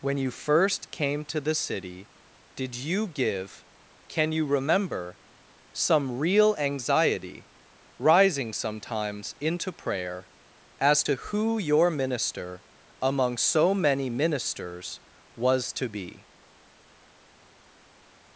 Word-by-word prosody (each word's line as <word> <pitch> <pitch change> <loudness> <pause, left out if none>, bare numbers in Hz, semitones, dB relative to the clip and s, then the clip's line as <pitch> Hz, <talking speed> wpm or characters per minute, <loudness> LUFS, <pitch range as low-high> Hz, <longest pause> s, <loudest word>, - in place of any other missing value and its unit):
When 140 +1 -1
you 135 -2 -1
first 160 +10 +1
came 145 -1 -2
to 155 +1 -3
the 155 +2 -1
city, 95 -9 -4 0.5
did 130 -2 -5
you 175 - -2
give, 100 - -4 0.4
can 155 0 0
you 155 -1 0
remember, 140 - 0 0.5
some 135 -5 +2
real 210 +8 +4
anxiety, 140 -3 0 0.5
rising 160 - +5
sometimes 105 -1 -5
into 170 +5 -2
prayer, 90 - -6 0.5
as 145 +1 +5
to 140 -2 +1
who 220 - -2
your 165 -1 +4
minister 125 - -3 0.4
among 130 -2 +1
so 175 +5 +4
many 140 -7 +1
ministers 120 - -3 0.3
was 130 +1 +1
to 125 - -3
be? 100 -4 -11
140 Hz, 105 wpm, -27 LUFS, 120-160 Hz, 0.5 s, rising